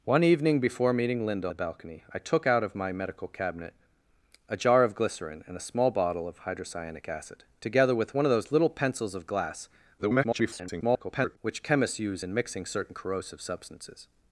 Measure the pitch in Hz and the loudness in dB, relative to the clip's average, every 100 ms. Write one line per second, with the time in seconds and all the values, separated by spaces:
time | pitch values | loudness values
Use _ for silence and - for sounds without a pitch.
0 | - 143 170 165 156 147 123 - 123 123 | 2 4 6 6 4 4 2 2 2 2
1 | 120 123 107 101 90 87 85 - 82 82 | 0 -2 -2 -2 -4 -4 -6 -6 -14 -16
2 | - - - 165 135 120 104 101 95 92 | -12 -12 0 2 4 2 2 -4 -4 -4
3 | 95 - 92 - 92 82 85 _ _ _ | -6 -8 -12 -4 -4 -4 -12 _ _ _
4 | _ _ _ _ - 104 123 123 120 101 | _ _ _ _ -8 0 6 6 6 2
5 | 110 - 80 78 - 90 - 117 127 104 | -2 -2 -10 -10 -12 -12 -6 0 2 2
6 | 87 85 85 - 98 90 90 87 82 78 | 0 0 -6 -8 -8 -8 -8 -10 -10 -10
7 | - 78 - - _ _ 117 123 131 120 | -8 -10 -10 -20 _ _ 2 4 6 4
8 | 107 135 143 113 - 151 160 - 135 117 | 2 2 4 2 4 2 2 2 -2 -2
9 | 110 92 82 101 82 - - _ _ _ | -6 -6 -4 -2 -2 -6 -16 _ _ _
10 | 104 123 139 117 110 - 87 87 117 123 | 2 2 2 2 0 0 -8 -4 0 0
11 | 95 - 127 - 110 - - 143 117 - | -2 -2 -4 -2 -6 -6 0 2 2 -2
12 | 104 92 90 107 - 98 90 104 92 - | -4 -4 -4 -4 -4 -8 -6 -6 -6 -8
13 | 92 95 - 78 - 90 - - - - | -6 -6 -6 -12 -8 -8 -10 -16 -18 -18
14 | - _ _ | -20 _ _